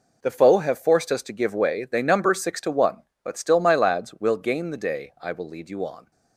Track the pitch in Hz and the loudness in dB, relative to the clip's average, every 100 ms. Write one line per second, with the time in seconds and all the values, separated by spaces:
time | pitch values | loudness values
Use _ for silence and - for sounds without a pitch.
0 | _ _ 127 - 127 190 147 127 - 165 | _ _ -8 6 6 6 2 -2 2 2
1 | - 131 - 107 113 104 92 87 127 117 | 2 -6 -6 -4 -2 2 0 0 -4 -4
2 | 135 196 190 185 175 - 170 139 101 - | 0 0 0 -2 -6 -6 -6 0 0 -2
3 | _ _ - - - 170 175 156 101 87 | _ _ -12 -8 0 2 4 2 2 0
4 | 107 - 107 107 113 139 175 139 98 73 | -6 -4 -2 -2 -2 -4 -6 -6 -6 -6
5 | 69 _ 87 85 82 82 82 98 85 - | -10 _ -10 -8 -10 -12 -12 -8 -8 -10
6 | _ _ _ | _ _ _